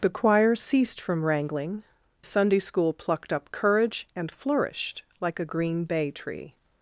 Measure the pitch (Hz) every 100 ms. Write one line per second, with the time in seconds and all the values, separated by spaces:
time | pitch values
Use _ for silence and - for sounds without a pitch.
0 | 190 - 220 208 220 233 - 269 247 -
1 | - 170 156 151 147 151 156 214 _ _
2 | _ _ - 208 202 196 - - 165 151
3 | - 160 - 151 _ - 208 208 226 -
4 | - 180 170 - 269 285 - - - -
5 | _ _ 175 170 160 165 165 170 165 165
6 | 147 - - 78 71 _ _ _